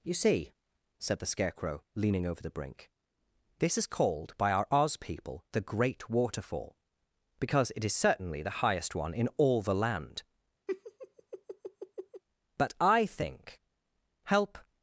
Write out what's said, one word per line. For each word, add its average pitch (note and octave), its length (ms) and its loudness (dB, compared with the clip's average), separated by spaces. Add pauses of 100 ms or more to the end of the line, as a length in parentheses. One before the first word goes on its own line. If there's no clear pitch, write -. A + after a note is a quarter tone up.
"You F3 120 -2
see," D#3 360 4 (460)
said - 220 -2
the F#2 80 -6
Scarecrow, E2+ 560 -2 (100)
leaning G2+ 320 2
over F2 160 -4
the E2 80 -8
brink, - 420 -10 (680)
"this E3+ 180 0
is A3+ 80 0
called E2 520 -2
by G2+ 140 2
our G2 200 2
Oz D3 260 4
people - 540 -10
the A2 100 0
Great A2+ 480 -2
Waterfall, A2+ 680 -2 (640)
because C3+ 360 2
it G#2+ 100 -4
is G2+ 80 2
certainly F2+ 480 2
the F#2+ 200 -4
highest G2 340 0
one D#2+ 180 -2
in A#2 140 2 (100)
all C3 240 4
the F#2+ 140 0
land; G2 480 -2 (2250)
but C3+ 240 0
I G#3+ 240 4
think - 560 -8 (640)
Help!" G3+ 340 0 (260)